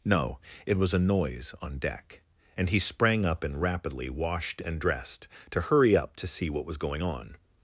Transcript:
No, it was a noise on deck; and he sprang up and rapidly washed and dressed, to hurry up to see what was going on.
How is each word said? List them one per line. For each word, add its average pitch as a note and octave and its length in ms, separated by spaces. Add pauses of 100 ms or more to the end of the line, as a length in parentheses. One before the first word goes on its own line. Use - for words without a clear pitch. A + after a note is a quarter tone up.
No, D2+ 360 (260)
it G2+ 120
was F#2 160
a F#2 60
noise F2 640
on C#2+ 160
deck; - 460 (340)
and F#2 120
he G#2 100
sprang A2+ 440
up E2 200
and C#2+ 180
rapidly D2 480
washed E2 500
and E2 220
dressed, - 460 (240)
to F2 100
hurry B2+ 340
up D2+ 200
to - 120
see - 220
what C#2+ 160
was D#2 120
going D2+ 260
on. B1 340 (280)